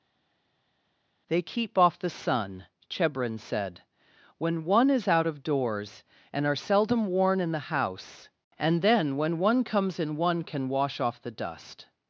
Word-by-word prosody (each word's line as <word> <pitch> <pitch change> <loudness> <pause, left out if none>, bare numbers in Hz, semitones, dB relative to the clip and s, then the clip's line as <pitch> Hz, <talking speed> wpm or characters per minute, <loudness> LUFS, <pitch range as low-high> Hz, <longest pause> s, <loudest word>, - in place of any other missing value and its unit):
"They 170 +2 +1
keep 225 +4 -5
off 175 -2 +6
the 180 -1 -3
sun," 95 - -3 0.2
Chebron 130 - -1
said, 100 -4 -5 0.6
"when 165 0 -2
one 230 - +5
is 250 -7 0
out 165 -2 +4
of 150 -4 -4
doors, 115 -9 -3 0.3
and 145 +1 -2
are 145 - +3
seldom 210 - +2
worn 190 +1 +2
in 175 -2 -1
the 155 0 -5
house, 95 -9 -4 0.3
and 165 +4 +2
then 200 -11 +4
when 160 +2 0
one 230 +6 +4
comes 195 -5 -1
in 155 -3 -3
one 170 0 +1
can 135 -4 -5
wash 135 +1 -1
off 120 -2 -2
the 120 - -9
dust." 85 -7 -10
160 Hz, 160 wpm, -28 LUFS, 135-190 Hz, 0.6 s, off